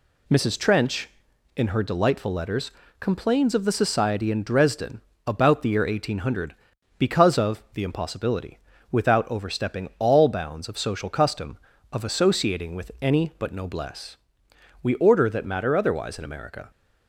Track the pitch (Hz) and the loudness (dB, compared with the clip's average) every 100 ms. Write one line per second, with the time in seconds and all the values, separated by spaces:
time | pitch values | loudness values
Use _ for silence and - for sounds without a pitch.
0 | _ _ _ 139 117 - - 185 127 - | _ _ _ 2 2 0 2 4 2 -2
1 | - _ _ _ _ - 110 107 101 87 | -10 _ _ _ _ -4 -2 -2 -2 0
2 | 110 139 104 90 82 113 - - - _ | 0 0 -4 -4 -4 -4 -6 -16 -20 _
3 | - 185 - 262 262 220 196 - 202 - | -4 -2 0 2 2 2 -2 0 -2 2
4 | 104 104 110 107 104 123 151 - - - | 0 0 0 -2 0 4 4 2 -10 -12
5 | _ _ - 104 131 151 117 107 92 107 | _ _ -6 2 4 4 2 0 0 -2
6 | - 101 123 113 80 - _ _ _ _ | -4 -4 -2 -4 -6 -12 _ _ _ _
7 | 127 170 180 139 107 110 _ - 95 - | 0 6 6 6 0 -2 _ -6 -6 -6
8 | 82 98 117 104 - - _ _ _ 120 | -8 -4 -4 -4 -6 -20 _ _ _ 0
9 | 123 113 - 110 98 - 101 90 92 _ | 4 4 2 -6 -6 -6 -4 -6 -10 _
10 | 113 143 151 101 78 80 - 104 113 95 | 4 6 6 2 -6 -10 -12 -6 -6 -6
11 | 98 - 147 - 76 - _ _ _ 123 | -6 0 0 0 -12 -12 _ _ _ -8
12 | 110 - 185 196 113 87 85 87 90 - | -6 2 2 2 -2 -4 -6 -8 -10 -4
13 | 135 151 160 _ 110 95 92 82 69 - | 0 2 0 _ -8 -6 -8 -8 -8 -12
14 | - - _ _ _ _ - - 123 123 | -18 -20 _ _ _ _ -20 -6 -2 2
15 | 180 226 113 107 - 95 117 160 214 80 | 4 6 4 0 -4 -4 0 0 0 -2
16 | 57 - 78 73 58 - 50 _ _ _ | -6 -10 -12 -12 -14 -16 -18 _ _ _